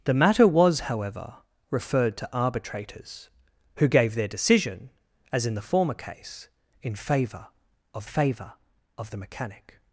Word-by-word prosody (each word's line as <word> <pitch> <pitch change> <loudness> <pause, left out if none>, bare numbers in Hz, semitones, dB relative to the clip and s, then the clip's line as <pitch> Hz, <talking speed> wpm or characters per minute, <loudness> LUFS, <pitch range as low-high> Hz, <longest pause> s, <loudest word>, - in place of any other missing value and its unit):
The 135 - +2
matter 210 - +7
was, 170 -6 +4
however, 105 -4 -7 0.3
referred 120 -6 -1
to - - -9
arbitrators, 120 -4 -6 0.5
who 150 - +4
gave 115 -4 +4
their 110 -2 -2
decision, 135 - +1 0.4
as 125 -2 -1
in 115 - -2
the 105 - -6
former 175 - 0
case, - - -14 0.3
in 115 -5 -7
favour 130 +2 -3 0.5
of 105 -1 -11
favour 135 +1 -2 0.4
of 110 -2 -11
the 105 - -11
mechanic. 100 0 -12
125 Hz, 140 wpm, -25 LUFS, 110-150 Hz, 0.5 s, matter